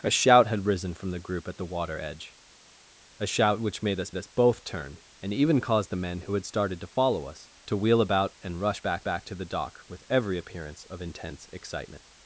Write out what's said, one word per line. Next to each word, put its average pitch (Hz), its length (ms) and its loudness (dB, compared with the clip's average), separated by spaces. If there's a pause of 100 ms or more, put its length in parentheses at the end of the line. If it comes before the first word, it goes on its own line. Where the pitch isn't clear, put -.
A 135 60 2
shout 123 380 8
had 107 180 -2
risen 92 300 0
from 92 160 -6
the 90 80 -4
group 87 280 -6
at 90 100 -10
the 95 80 -6
water 85 340 -4
edge; 78 360 -10 (840)
a 107 60 -2
shout 104 340 2
which 110 220 -4
made 101 180 0
us 90 160 -6
us 87 120 -6
both 123 360 4
turn, 76 360 -10 (240)
and 101 100 -4
even 143 280 4
caused 107 280 2
the - 80 -4
men 90 240 -4
who 98 140 -4
had 98 100 -2
started 95 360 -2
to 90 60 -10
follow 120 380 0
us - 240 -14 (160)
to 107 120 -2
wheel 113 240 6
about 98 420 2
and 87 180 -6
rush 101 200 -2
back - 260 -4
back 87 260 -4
to 104 100 -10
the 90 100 -8
dock 80 440 -6
with 90 200 -16
every 104 300 0
appearance 80 460 -12
of 90 180 -12
intense 80 480 -12
excitement. - 520 -12 (220)